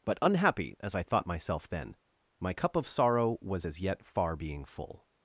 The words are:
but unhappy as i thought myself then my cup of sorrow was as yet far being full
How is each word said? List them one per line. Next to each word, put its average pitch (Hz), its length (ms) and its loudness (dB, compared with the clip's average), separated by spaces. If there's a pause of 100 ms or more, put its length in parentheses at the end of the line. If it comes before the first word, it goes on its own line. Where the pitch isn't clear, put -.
but - 180 0
unhappy 165 580 2
as 101 160 -6
i 90 80 0
thought 101 240 2
myself 85 420 -2
then 64 260 -6 (440)
my 92 140 -2
cup - 240 -2
of 160 120 0
sorrow 120 540 4
was 92 260 -2
as 80 160 -4
yet 95 240 -2
far 85 320 0
being 73 300 -6
full - 420 -12 (160)